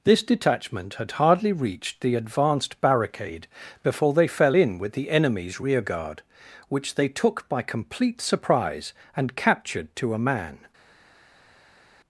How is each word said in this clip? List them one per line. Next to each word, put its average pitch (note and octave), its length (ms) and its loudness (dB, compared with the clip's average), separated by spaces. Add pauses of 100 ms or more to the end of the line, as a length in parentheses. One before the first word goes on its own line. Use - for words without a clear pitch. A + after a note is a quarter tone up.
This A3 200 6
detachment A2 720 -2
had G#2+ 160 -8
hardly F3+ 400 4
reached C3 500 -4
the B2 140 0
advanced C#3 680 -2
barricade G#2 680 0 (360)
before C#3+ 300 2
they E3 140 4
fell D3+ 280 2
in C3 260 4
with G2+ 140 -6
the C#3 160 -6
enemy's A2+ 500 0
rearguard, G2 640 -4 (480)
which C#3 260 -6
they C#3+ 140 0
took - 400 -2
by C3+ 120 -2
complete A3+ 600 -4
surprise F2+ 720 -2 (240)
and C3 180 -4
captured - 640 -2
to A#2 160 -2
a A2 60 -4
man. G#2+ 480 -4 (1400)